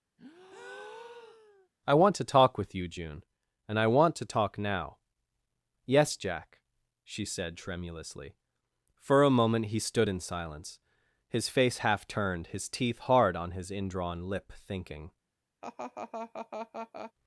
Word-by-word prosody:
"I 140 - +3
want 185 +4 +7
to - - -3
talk 130 -3 +6
with 105 -1 -6
you, 90 -2 -6
June 80 -3 -12 0.5
and 110 0 0
I 110 - +4
want 155 +8 +6
to - - -7
talk 110 -5 -1
now." 100 -6 -4 0.9
"Yes, 145 +3 +4
Jack," 95 -10 -8 0.4
she - - -8
said 85 0 -6
tremulously. 85 -4 -11 0.6
For 140 0 +5
a 140 - +7
moment 115 -3 +3
he 110 +1 -3
stood 110 0 +1
in 95 -2 -3
silence, 85 -3 -9 0.5
his 115 - -1
face 125 -3 +2
half 105 -2 0
turned, 95 -5 -4
his 100 -1 -7
teeth 120 -2 -3
hard 125 -9 +4
on 85 +1 -7
his 95 +1 -10
indrawn 90 -3 -6
lip 95 -1 -7
thinking. 85 -4 -12
100 Hz, 130 wpm, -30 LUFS, 90-120 Hz, 0.9 s, want